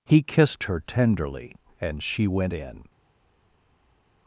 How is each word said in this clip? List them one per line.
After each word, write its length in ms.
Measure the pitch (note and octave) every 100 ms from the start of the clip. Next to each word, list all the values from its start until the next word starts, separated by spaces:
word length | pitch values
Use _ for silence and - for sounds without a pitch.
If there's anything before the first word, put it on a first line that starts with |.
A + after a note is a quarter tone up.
He 180 | - D#3
kissed 420 | - - D3+ -
her 160 | - E2+
tenderly 760 | - A#2+ A#2+ F#2 D2 C2+ B1 - _ _
and 220 | E2+ D2+
she 240 | - - G#2
went 260 | F#2+ F#2
in. 320 | E2 C2+ - - _ _ _ _ _ _ _ _ _ _ _ _ _